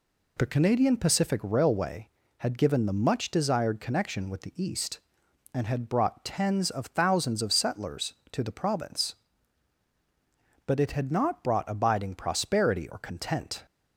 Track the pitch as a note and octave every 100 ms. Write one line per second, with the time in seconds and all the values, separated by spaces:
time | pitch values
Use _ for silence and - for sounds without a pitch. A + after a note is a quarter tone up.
0 | _ _ _ - B2+ C#3 F3 A#3+ C4+ B3
1 | D#3+ - E3 A#2+ G2+ A2+ D#3+ G2+ D2+ E2
2 | A2 _ _ _ B2 A#2+ D3 C#3 G#2 G2+
3 | C3 B3 - F3 C#3+ B2 A#2 A2 - C3+
4 | G3+ - F#2+ F#2+ - - F#3+ - - -
5 | _ _ _ _ _ C3 G#2+ B2 A#2 B2
6 | G#2+ - - - C#3 C#3 F#3 - - -
7 | F3+ F#3 B2 A2 A2 - B2+ G#2+ F#2+ C#2+
8 | - _ _ - A2+ - F#3+ G3+ - -
9 | - - _ _ _ _ _ _ _ _
10 | _ _ _ _ _ _ - C#3 C#3+ C#3+
11 | C3+ E3+ D#4 F4 - G#2+ - G#2 A2+ G#2+
12 | G2 F#2 F2 E2 - G#3 F3 F2+ - F2+
13 | - F2 - D3+ - - - _ _